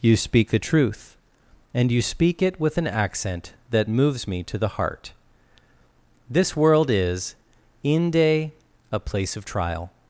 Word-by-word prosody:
You 115 Hz, -1 st, +6 dB
speak 115 Hz, 0 st, +2 dB
the 110 Hz, -, +2 dB
truth, 145 Hz, -, 0 dB, 0.6 s
and 125 Hz, 0 st, +2 dB
you 120 Hz, 0 st, +3 dB
speak 170 Hz, +8 st, 0 dB
it 185 Hz, -1 st, +1 dB
with 155 Hz, 0 st, -1 dB
an 165 Hz, -, -1 dB
accent 95 Hz, -, -3 dB, 0.2 s
that 110 Hz, -2 st, +1 dB
moves 125 Hz, -1 st, +1 dB
me 90 Hz, -2 st, -5 dB
to -, -, -7 dB
the -, -, -1 dB
heart. -, -, -5 dB, 1.2 s
This 180 Hz, +1 st, +2 dB
world 155 Hz, -1 st, +5 dB
is 90 Hz, -3 st, -1 dB, 0.5 s
inde 155 Hz, 0 st, +2 dB, 0.4 s
a -, -, -2 dB
place 95 Hz, -1 st, -4 dB
of 105 Hz, -1 st, -11 dB
trial." 85 Hz, -2 st, -5 dB
120 Hz, 150 wpm, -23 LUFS, 100-155 Hz, 1.2 s, You